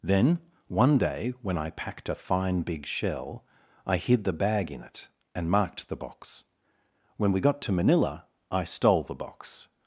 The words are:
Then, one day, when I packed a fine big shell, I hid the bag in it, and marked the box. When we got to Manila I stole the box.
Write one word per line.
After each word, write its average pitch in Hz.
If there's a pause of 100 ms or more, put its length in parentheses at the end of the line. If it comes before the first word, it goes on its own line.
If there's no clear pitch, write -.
Then, 101 (280)
one 123
day, 90
when 92
I 78
packed -
a 78
fine 92
big 80
shell, 71 (420)
I 92
hid 117
the 92
bag 95
in 64
it, - (260)
and 85
marked 98
the -
box. - (720)
When 101
we 95
got 139
to -
Manila 90 (240)
I 92
stole 92
the 71
box. - (200)